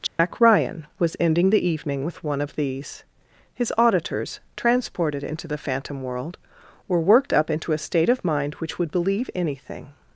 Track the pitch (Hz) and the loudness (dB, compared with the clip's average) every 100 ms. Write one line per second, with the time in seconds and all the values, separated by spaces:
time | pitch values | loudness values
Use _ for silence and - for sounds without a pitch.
0 | - - 175 - 233 196 120 104 147 _ | -6 -2 -2 4 4 6 2 -6 -14 _
1 | 165 - 170 160 185 214 175 156 143 139 | -2 2 2 4 4 4 2 -2 -4 -4
2 | 143 - 151 143 143 - 143 135 139 - | -4 -6 -4 -4 -4 -2 -4 -4 -10 -16
3 | - _ _ _ _ - 240 - 233 190 | -20 _ _ _ _ -6 -4 2 4 2
4 | - 110 - - _ - 240 247 - - | -2 -6 -6 -10 _ -2 0 0 -2 -2
5 | 160 143 139 160 143 147 - 131 - 139 | -2 -2 -6 -6 -6 -6 -2 -4 -4 -6
6 | 127 123 147 - _ - - - - 175 | -4 -4 -6 -10 _ -20 -20 -20 -2 0
7 | 165 233 - 147 156 160 - 151 - 170 | 6 4 6 0 2 -2 0 -2 0 2
8 | 175 247 175 147 143 - 156 - 165 180 | 2 2 0 0 -2 -6 -8 -4 -2 0
9 | 175 196 247 - 175 139 - 156 156 143 | 0 0 -2 -2 -2 -4 -8 -10 -12 -20
10 | _ | _